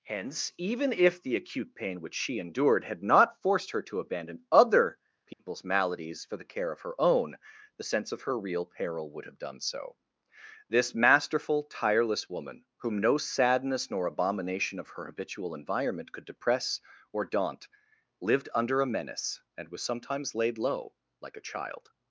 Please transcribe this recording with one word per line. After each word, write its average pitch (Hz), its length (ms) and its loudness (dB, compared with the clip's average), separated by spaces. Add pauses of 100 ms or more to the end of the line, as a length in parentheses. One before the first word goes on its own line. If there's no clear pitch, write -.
Hence, 107 540 -6
even 233 360 0
if 180 280 4
the 127 140 -2
acute 101 400 -6
pain 92 260 -6
which 80 140 -10
she 123 240 -4
endured 98 460 2
had 92 180 -8
not 165 380 6
forced 190 300 0
her 107 120 -2
to 98 160 -4
abandon 85 520 -6
other 180 460 8 (280)
people's - 380 -12
maladies 90 640 0
for 104 120 -8
the - 80 -14
care 90 260 -4
of 78 100 -10
her - 180 -8
own, 120 380 2 (400)
the - 60 -10
sense 107 280 -2
of 120 120 -6
her 131 140 -2
real 90 280 -2
peril 82 460 -6
would 76 140 -10
have 71 120 -18
done 67 220 -10
so. - 360 -8 (760)
This 120 260 2
masterful, 143 680 4
tireless 110 640 0
woman, 69 340 -8 (140)
whom 110 200 -2
no 113 200 4
sadness 131 760 2
nor 92 160 0
abomination 92 720 -2
of 87 100 -12
her 85 160 -10
habitual 92 480 -8
environment 90 580 -4
could 87 140 -12
depress - 560 -2 (320)
or 104 120 0
daunt, 90 420 -2 (520)
lived 135 360 0
under 120 260 0
a 135 40 2
menace, 87 560 -6 (160)
and 82 120 -12
was 87 140 -10
sometimes 127 520 -6
laid 113 220 0
low, 110 360 -4 (260)
like 69 180 -14
a 73 40 -14
child. - 500 -10 (200)